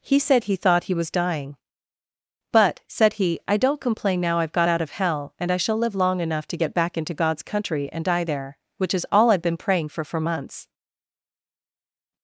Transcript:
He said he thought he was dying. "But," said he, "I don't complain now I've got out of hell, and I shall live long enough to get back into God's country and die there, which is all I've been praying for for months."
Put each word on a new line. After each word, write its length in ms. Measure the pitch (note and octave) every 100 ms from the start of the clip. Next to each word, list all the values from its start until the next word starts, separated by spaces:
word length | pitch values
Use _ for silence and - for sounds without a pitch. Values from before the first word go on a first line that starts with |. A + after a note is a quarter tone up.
He 160 | - C#4
said 280 | - B3+
he 100 | -
thought 300 | F#3+ F#3+ F3
he 100 | -
was 160 | E3+ E3
dying. 460 | F3+ F3 D#3 C#3 C#3+ _ _ _ _ _ _ _ _ _
"But," 280 | A3+ F#3+ - _
said 260 | - A3
he, 260 | - F3+ E3+ -
"I 80 | G#3
don't 220 | B3+ D4
complain 400 | B3 A3 G3+ F3+
now 200 | F3 E3+
I've 120 | E3
got 160 | F3 E3+
out 140 | E3+
of 120 | D#3
hell, 420 | - F#3 D3+ C#3+ _
and 140 | F3+
I 60 | F3+
shall 200 | - A3
live 160 | A#3
long 280 | G3 F#3 F#3
enough 260 | E3 D#3 -
to 100 | D#3
get 160 | D#3+
back 240 | - E3+ -
into 220 | D3+ D#3
God's 240 | D#3+ D#3+
country 480 | - G#3 - D3 C#3+
and 120 | E3
die 200 | D#3+ F3
there, 340 | E3 C#3+ C3+ - _ _
which 160 | F#3
is 140 | F#3 -
all 200 | G3+ A#3
I've 100 | F#3+
been 160 | E3+ E3
praying 300 | - F#3 D#3
for 160 | -
for 160 | D3+ D#3+
months." 480 | D#3+ D#3+ A#2+ - - _ _ _ _ _ _ _ _ _ _ _ _ _ _ _